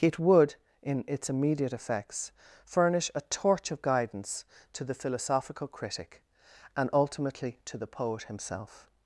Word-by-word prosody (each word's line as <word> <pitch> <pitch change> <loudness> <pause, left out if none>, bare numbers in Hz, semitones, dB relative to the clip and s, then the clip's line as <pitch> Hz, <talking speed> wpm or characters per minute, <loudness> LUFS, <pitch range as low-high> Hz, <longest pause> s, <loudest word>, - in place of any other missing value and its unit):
It 165 +1 +4
would 165 -4 +8 0.3
in 135 -3 -2
its 140 -1 -3
immediate 140 -1 +1
effects 115 -3 -4 0.3
furnish 175 -1 +4
a 145 - -1
torch 195 +3 +2
of 155 - -6
guidance 115 -7 0 0.3
to - - -6
the 135 -1 -4
philosophical 135 +2 -2
critic; - - -8 0.5
and 135 -2 +1
ultimately 140 -3 +1
to - - -8
the 110 - -7
poet 115 -3 -4
himself. 105 -1 -10
135 Hz, 140 wpm, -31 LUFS, 125-150 Hz, 0.5 s, would